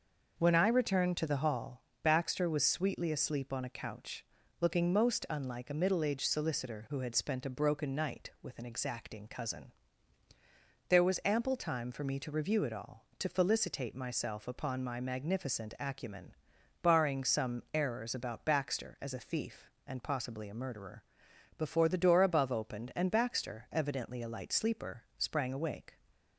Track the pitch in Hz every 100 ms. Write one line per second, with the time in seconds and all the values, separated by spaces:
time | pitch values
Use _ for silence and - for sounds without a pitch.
0 | _ _ _ _ 170 170 196 240 240 190
1 | 180 175 147 139 151 123 120 123 _ _
2 | 156 160 - - 175 151 - - 196 -
3 | 170 151 - 147 135 131 127 - 120 110
4 | - - _ _ _ _ 170 175 175 190
5 | 240 - - 151 131 120 123 151 190 180
6 | 151 139 - - 156 143 120 107 117 143
7 | 127 - - 131 135 127 147 151 139 139
8 | 151 - - - 127 - 120 113 139 117
9 | - 107 107 - 113 76 123 _ _ _
10 | _ _ _ - _ _ _ _ _ 180
11 | 180 185 - 226 262 262 - 123 120 -
12 | 139 139 - 151 151 220 135 107 98 107
13 | _ _ - - 180 220 - - 127 -
14 | 127 - 120 107 - - 147 127 127 120
15 | 127 127 143 190 139 - 107 - 143 -
16 | 113 95 90 - _ _ _ _ 170 165
17 | 151 135 131 - 127 120 - 156 143 117
18 | 113 127 123 113 - 143 - - 64 -
19 | - 127 - 160 104 - - _ - 131
20 | - 135 - 110 104 107 131 107 98 104
21 | _ _ - - - - 156 165 160 175
22 | 180 175 190 165 131 117 110 107 120 -
23 | 185 214 240 - - 110 - 160 143 131
24 | - 123 117 110 92 - 226 226 95 117
25 | _ _ - 156 127 135 156 - - _
26 | _ _ _